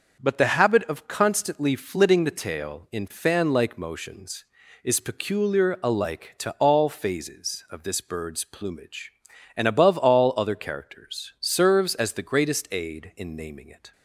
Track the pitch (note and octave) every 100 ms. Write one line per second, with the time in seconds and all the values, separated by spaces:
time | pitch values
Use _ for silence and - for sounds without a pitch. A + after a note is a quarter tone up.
0 | _ _ C3 - B2 A#2 G#3 A3+ - D3
1 | - - G#3 G3+ - D#3+ D3 C3 - F#3
2 | F#3+ F#3 D#3 - G#2 D#2 D2 D2+ _ A2+
3 | G2+ - E3 F3 D#3+ C3 A#2 - E2 D#2
4 | - - F#2 - _ _ - - - A#2+
5 | - - - G3+ G#3 G3 F#3 F3+ B2 A2
6 | E2+ E2 - _ - - C#3+ D3+ D3+ -
7 | G#2 F2 C#2+ - - - _ F2 F2 F2+
8 | _ F2 E2 D#2+ - - G2+ D#2+ - -
9 | - _ _ - - - A2+ A2 F3+ F3+
10 | C3 B2+ B2+ A2 G#2 G2+ - C#2+ - -
11 | - - - _ - - F#3 G3 F#3 -
12 | A2+ - F#2+ C3+ D3+ C#3+ - F#2+ E2 D#2
13 | F2 - F2 D#2 D#2 C#2 - - - _